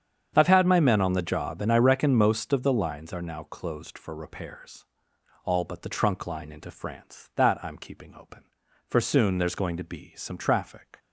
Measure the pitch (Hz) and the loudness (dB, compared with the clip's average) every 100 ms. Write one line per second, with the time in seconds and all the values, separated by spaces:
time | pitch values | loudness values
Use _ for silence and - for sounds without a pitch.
0 | _ _ _ - 156 185 180 180 143 107 | _ _ _ 2 6 6 6 4 4 4
1 | 92 92 85 87 73 90 104 117 127 131 | 4 2 0 -4 -4 -4 2 4 6 4
2 | 147 123 107 110 - 135 135 123 85 73 | 2 4 4 2 -2 -2 0 0 -2 -6
3 | 80 90 85 78 78 - 87 78 78 - | -10 -8 -8 -10 -12 -8 -8 -8 -12 -16
4 | - 78 78 - 80 - - - _ _ | -12 -12 -12 -12 -12 -14 -20 -20 _ _
5 | _ _ _ _ - 90 85 90 107 - | _ _ _ _ -2 -2 -2 -8 -8 0
6 | 110 95 - 80 78 78 - - 82 69 | 0 0 -6 -8 -10 -14 -14 -12 -12 -12
7 | _ - - - 127 95 82 76 - - | _ -20 -12 0 2 2 -8 -12 -16 -16
8 | 80 80 - - _ _ _ _ _ 123 | -16 -18 -20 -20 _ _ _ _ _ -2
9 | - 143 104 92 90 - 92 85 82 87 | 2 2 2 2 0 0 -4 -4 -8 -12
10 | 87 - - 90 - 113 98 - _ - | -14 -16 -12 -6 0 0 -2 -18 _ -20
11 | _ | _